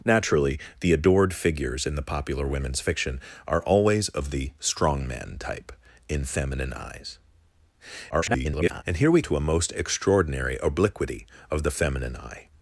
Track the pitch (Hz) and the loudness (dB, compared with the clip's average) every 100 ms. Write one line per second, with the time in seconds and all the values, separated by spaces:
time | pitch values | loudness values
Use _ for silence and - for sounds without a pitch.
0 | 117 110 - 78 69 69 - - 87 80 | 4 2 4 2 2 -2 -10 -2 2 6
1 | 90 95 95 - 85 76 64 67 73 73 | 6 6 4 2 -2 -2 -6 -4 -4 -4
2 | - 76 69 67 69 69 67 65 - 78 | -4 -6 -4 -4 -4 -4 -4 -4 -2 -2
3 | - 64 - - - 85 - 98 104 107 | -4 -6 -12 -16 -2 -2 4 6 6 4
4 | 98 - 69 69 65 - - - 80 71 | 0 -4 -4 -4 -6 -4 -6 0 0 0
5 | 64 60 50 - - - - - _ _ | -4 -8 -10 -10 -10 -10 -12 -20 _ _
6 | - 73 65 - 69 65 65 60 - - | -6 -4 -2 -2 -2 -4 -6 -8 -14 -14
7 | - - _ _ _ _ _ _ - - | -16 -18 _ _ _ _ _ _ -18 -16
8 | - 76 - 71 76 76 - - - 85 | -2 -2 0 0 0 0 0 -2 -4 2
9 | 151 170 - 73 76 80 - - 80 - | 4 4 4 0 2 2 0 -4 -4 0
10 | - 98 78 67 65 65 82 71 101 - | 4 4 4 -2 -4 -2 -2 2 2 2
11 | - 52 - - - 78 73 - 78 65 | -6 -6 -12 -20 -6 -2 -2 0 -2 -2
12 | 60 60 58 57 - _ | -6 -10 -14 -16 -20 _